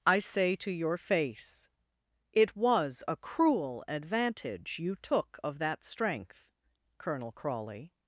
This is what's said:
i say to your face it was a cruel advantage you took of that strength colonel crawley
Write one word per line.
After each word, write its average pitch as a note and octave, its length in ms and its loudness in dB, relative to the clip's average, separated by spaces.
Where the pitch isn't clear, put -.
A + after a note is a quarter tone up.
i F#3 140 6
say F#3+ 380 0
to - 140 -6
your E3 260 -2
face - 720 -2
it A3 240 4
was G3+ 520 2
a E3 80 0
cruel F#3 720 2
advantage D#3 920 -4
you F3 160 -2
took - 480 -2
of C#3+ 160 -6
that D#3 260 -2
strength - 680 -4
colonel B2+ 340 -4
crawley A2+ 640 -6